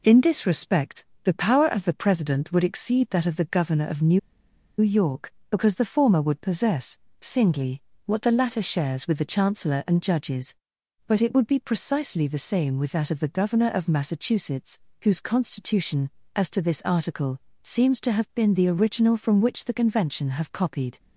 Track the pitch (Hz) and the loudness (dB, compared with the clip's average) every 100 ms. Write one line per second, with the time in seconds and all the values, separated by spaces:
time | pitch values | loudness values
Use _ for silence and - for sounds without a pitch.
0 | 220 240 330 311 190 160 - 170 139 - | 8 8 6 0 0 0 0 -2 -2 -10
1 | _ _ - 175 180 262 311 202 175 - | _ _ -4 -2 2 2 2 0 -4 -2
2 | 202 170 147 139 143 180 175 - - 254 | 0 0 0 -2 0 0 0 -2 -2 0
3 | 247 175 165 160 160 185 170 156 151 147 | 0 0 -2 -2 -2 -2 0 -2 -2 0
4 | 156 185 _ _ _ _ _ - 214 208 | 2 2 _ _ _ _ _ -2 2 2
5 | 165 131 - - - 190 220 185 233 - | 0 -2 -12 -20 -6 0 0 2 -2 2
6 | 269 170 147 147 - 175 233 147 - - | 4 4 2 -2 -4 -2 0 -2 -4 -10
7 | - _ - 254 208 143 131 131 _ - | -20 _ -4 2 2 2 -4 -6 _ -16
8 | - 214 247 233 254 233 196 - 139 131 | -6 -2 0 0 0 -2 -4 -2 -2 -4
9 | - 151 147 - 196 208 151 139 - 175 | -2 -2 -2 0 0 0 -2 -4 0 -2
10 | - 165 - 131 127 - _ _ _ _ | 0 -2 -2 -6 -6 -12 _ _ _ _
11 | - 214 233 269 233 277 - 220 - 285 | -2 0 2 0 0 -2 -2 -4 -2 -2
12 | 294 165 147 147 - 190 143 135 143 170 | -2 -2 -2 -4 -4 -2 -2 -2 -2 -4
13 | 151 147 151 - 185 226 233 - 170 151 | -4 -4 -4 -2 0 0 0 0 0 0
14 | 143 165 - 220 - 135 - - - _ | -2 -6 -2 -2 -2 -6 -8 -14 -16 _
15 | 208 190 - 247 240 - - 208 - 143 | 0 0 0 -2 -2 -6 -2 -2 0 -2
16 | 139 - - - 185 - 170 160 - 175 | -4 -8 -8 -4 -2 -2 -2 -2 0 -2
17 | 165 - 139 131 - - - - 262 262 | -2 -4 -6 -6 -14 -12 -4 0 2 2
18 | 254 208 220 - 214 185 180 175 214 - | 0 -2 -2 0 2 4 2 2 0 2
19 | 226 226 - 202 233 - - - 226 220 | 2 2 2 2 2 -2 -8 -2 0 0
20 | 160 - 139 135 160 - 180 - 127 - | -2 -2 -4 -4 -6 -4 -4 -2 -6 -8
21 | _ | _